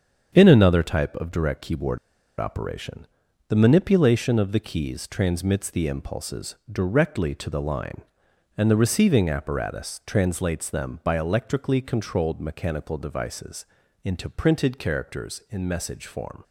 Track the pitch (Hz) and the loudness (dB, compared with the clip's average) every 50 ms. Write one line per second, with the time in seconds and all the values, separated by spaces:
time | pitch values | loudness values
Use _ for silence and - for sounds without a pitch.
0 | _ _ _ _ _ _ _ 170 196 196 147 110 101 90 87 85 80 - - 80 | _ _ _ _ _ _ _ 10 10 12 10 10 8 8 6 4 0 0 0 -2
1 | 73 - - - 82 82 - 85 80 73 69 _ - - 82 69 69 67 62 62 | -2 -2 -4 -10 -10 -6 -4 -2 -2 -2 -4 _ -6 -8 -8 -4 -4 -6 -6 -6
2 | _ _ _ _ _ _ _ - 53 53 - - 52 50 - - - - - - | _ _ _ _ _ _ _ -8 -8 -8 -6 -8 -8 -8 -8 -10 -12 -14 -16 -16
3 | - _ _ _ _ _ _ _ _ _ 107 107 110 117 139 185 - - 196 180 | -20 _ _ _ _ _ _ _ _ _ 4 6 6 8 6 6 4 4 4 6
4 | 156 117 120 110 - - 120 110 101 95 101 110 _ - - 82 73 65 64 60 | 6 4 4 2 0 0 0 0 0 0 -2 -4 _ -2 -6 -4 -4 -4 -8 -10
5 | - - - - 101 90 87 85 90 95 98 98 - - - 90 82 71 67 69 | -12 -12 -4 -2 0 0 0 0 0 0 -2 -2 -2 -6 -4 -4 -4 -2 -4 -6
6 | - - - - - - - 52 - - - _ _ - 104 - 95 90 104 143 | -8 -10 -10 -10 -10 -10 -10 -10 -12 -14 -16 _ _ -8 -4 -4 -2 0 2 2
7 | 160 - - - 87 73 69 _ - - 76 73 71 76 73 60 50 50 50 - | 0 0 -2 -4 -4 -4 -4 _ -10 -8 -6 -4 -4 -4 -4 -6 -6 -8 -12 -14
8 | - _ _ _ _ _ _ _ _ _ _ - 107 110 110 107 117 110 - - | -18 _ _ _ _ _ _ _ _ _ _ 0 2 2 4 4 2 2 2 2
9 | 214 208 156 113 92 80 73 69 - - 73 65 55 52 - 52 - - - - | 2 4 4 4 2 2 -2 -4 -4 -4 -4 -4 -4 -6 -8 -10 -12 -12 -16 -16
10 | _ - - 110 92 90 82 - 90 85 80 76 - - - 78 67 64 62 - | _ -2 0 0 0 0 0 -2 -2 -4 -4 -4 -6 -8 -6 -6 -6 -6 -10 -6
11 | _ 85 80 80 80 85 98 120 - - - 131 - - 135 131 127 - - 113 | _ -2 -2 -2 -2 -2 -2 -2 -2 -2 -6 -4 -2 -2 -2 -2 -2 -4 -6 -6
12 | 101 - - 95 82 80 76 69 76 78 - - - 85 78 76 - - 80 73 | -6 -4 -2 -2 -2 -2 -4 -6 -8 -10 -8 -6 -6 -6 -6 -6 -6 -8 -10 -8
13 | 73 73 71 67 60 58 - - - - - - - _ _ _ _ _ _ _ | -8 -8 -8 -8 -8 -8 -10 -14 -16 -16 -16 -18 -20 _ _ _ _ _ _ _
14 | _ 101 92 - - - - - - 160 156 - - 135 120 _ - - 76 67 | _ -6 -6 -6 -8 -12 -12 0 0 0 0 2 -2 -4 -4 _ -6 -4 -4 -4
15 | 62 _ - 69 57 - - - _ _ 110 95 90 90 87 85 - - - 71 | -6 _ -12 -12 -12 -12 -14 -18 _ _ -8 -6 -4 -4 -4 -6 -6 -10 -12 -14
16 | - - - - 52 - - - - _ | -16 -14 -12 -12 -12 -12 -16 -20 -20 _